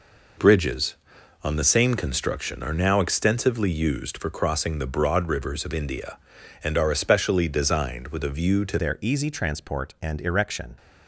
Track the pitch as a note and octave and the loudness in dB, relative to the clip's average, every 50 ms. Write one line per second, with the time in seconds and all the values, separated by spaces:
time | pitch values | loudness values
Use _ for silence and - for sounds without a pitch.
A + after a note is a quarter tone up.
0 | _ - - - - - - - - G2 G#2+ F#2 E2 C2 B1 C2 - - - _ | _ -20 -20 -20 -20 -20 -6 6 8 8 8 8 4 -2 -4 -4 -6 -6 -6 _
1 | _ _ - - - - _ _ - D2+ D2+ D2+ D2 - - A#2 A#2+ B2 B2 - | _ _ -20 -20 -20 -20 _ _ -4 -2 0 2 2 2 4 4 4 4 2 0
2 | - C2+ C2 - - - - - - - - A#1+ B1+ C2+ D#2 D#2+ F2+ F#2+ G2 G2+ | -2 -4 -4 -2 -2 -4 -4 -4 -6 -10 -8 -8 -6 -4 -2 2 2 4 4 2
3 | F2+ - - - - A2 A#2 A#2 - C3 A#2 A#2 G#2 F#2+ D#2+ D#2 D#2+ D#2 C2+ - | 2 0 -2 2 2 2 2 4 0 0 2 2 0 0 2 2 2 0 0 -2
4 | - - - - - D#2+ - - - D#2+ D#2 - - E2+ D#2+ D2+ C#2 C2 C2 D2+ | -6 -10 -10 -6 -6 -6 -2 -2 0 0 0 -2 -2 -4 -2 -4 -4 -4 0 0
5 | D2+ D2 E2 F#2 F2 E2 D#2 C#2 C2+ C#2+ C#2+ C#2+ - D2+ D#2+ D#2+ D2 C#2 C2+ A#1 | 2 2 2 0 0 0 -2 -2 -2 -4 -6 -6 -6 -4 -4 -4 -2 -4 -6 -6
6 | G1+ - - - _ _ - - - - - - - D#2+ D#2 E2 D#2 D#2 D2 - | -8 -10 -14 -16 _ _ -20 -20 -20 -20 -20 -6 -4 0 0 2 2 2 0 0
7 | - - G#2 G2+ - - G2 F2+ F2 E2 C#2 D2 C#2+ D2 F2 D#2 C#2+ B1 A#1+ A#1+ | 4 4 4 4 4 0 2 2 2 2 0 0 0 2 2 0 0 -2 -6 -8
8 | B1 C2+ - - - C#2 C#2 D2+ E2+ F#2 G2 G2+ G2+ F#2+ - F2 F2 D2 D2 - | -10 -8 -6 -4 -4 -4 -4 -2 0 2 2 2 0 0 -2 -2 0 -2 -2 -2
9 | - A2+ C#3 C#3 C#3+ D3+ D3 - G#2 D#2 D2+ - - - D#2 C#2 C2+ - - _ | -2 -2 -2 -2 -4 -6 -4 -4 -4 -4 -4 -6 -8 -6 -6 -6 -6 -8 -10 _
10 | - D#2 D#2 D2 - F2 F2 G2+ G#2 - - - - A#1 B1+ - - - - - | -6 -4 -2 0 0 0 2 0 0 0 -4 -10 -10 -12 -16 -20 -20 -20 -20 -20
11 | - | -20